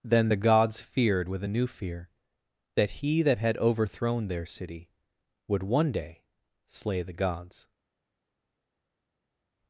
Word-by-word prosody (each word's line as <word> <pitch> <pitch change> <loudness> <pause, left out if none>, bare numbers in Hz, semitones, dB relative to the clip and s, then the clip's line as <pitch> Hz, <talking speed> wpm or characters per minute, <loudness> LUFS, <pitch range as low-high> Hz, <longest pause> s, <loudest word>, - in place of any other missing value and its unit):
Then 115 -2 +4
the 110 - +4
gods 110 +1 +4
feared 100 -8 +1
with 95 +1 -5
a - - -2
new 115 +5 0
fear 90 -7 -9 0.7
that 105 - +3
he 150 +7 0
that 135 -8 +3
had 115 0 +1
overthrown 115 0 0
Their 85 -2 -5
city 85 -1 -11 0.6
would 100 -2 -1
one 130 +9 +2
day 85 +1 -7 0.4
slay 95 -4 -4
the 90 - -12
gods. 90 -1 -5
105 Hz, 130 wpm, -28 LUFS, 90-115 Hz, 0.7 s, Then